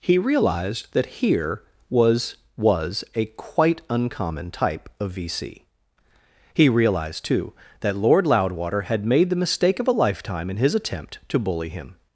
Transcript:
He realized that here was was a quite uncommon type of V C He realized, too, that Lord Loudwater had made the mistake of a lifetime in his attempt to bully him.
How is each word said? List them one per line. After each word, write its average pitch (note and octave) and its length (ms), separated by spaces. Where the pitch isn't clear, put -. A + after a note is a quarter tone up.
He F3+ 160
realized A#2 760
that - 280
here G2 400
was A#2 460
was F#2 460
a A2 100
quite - 640
uncommon F2+ 600
type - 380
of G2 120
V F2+ 160
C - 380
He D3+ 140
realized, G2+ 540
too, A2+ 300
that G2+ 140
Lord C3 300
Loudwater F#2+ 560
had G#2 240
made D3 240
the F3 140
mistake F3 360
of A#3+ 80
a C4 120
lifetime F#2 500
in F#2+ 80
his C3+ 160
attempt - 460
to - 80
bully F2 320
him. D#2 280